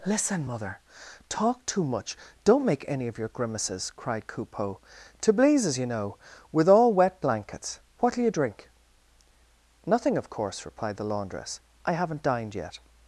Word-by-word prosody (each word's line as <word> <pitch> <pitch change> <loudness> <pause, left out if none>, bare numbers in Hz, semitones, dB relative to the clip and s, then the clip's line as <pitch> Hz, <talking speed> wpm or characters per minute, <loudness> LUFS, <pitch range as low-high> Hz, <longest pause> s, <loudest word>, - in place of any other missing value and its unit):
"Listen, 195 -7 0
mother 115 -5 -8 0.5
Talk 245 +3 -1
too 195 - 0
much, 120 - -4 0.3
don't 255 +7 +7
make 180 - +1
any 135 -4 -3
of 115 - -8
your 110 -1 -4
grimaces!" 110 -6 -3
cried - - -6
Coupeau. 100 -2 -7 0.4
"To 220 - +6
blazes, 255 - +5
you 130 - -2
know, 110 -4 -5 0.3
with 160 +4 +4
all 230 +4 +9
wet 185 -1 +4
blankets! 105 -2 -3 0.2
What'll 245 0 +2
you 225 - +4
drink?" 140 - -3 1.2
"Nothing, - - +2
of - - -5
course," - - -6
replied 105 -3 -7
the 110 - -7
laundress. 105 -2 -6 0.2
"I - - +1
haven't 165 -3 -3
dined 115 -7 -1
yet." - - -9
145 Hz, 155 wpm, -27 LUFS, -, 1.2 s, all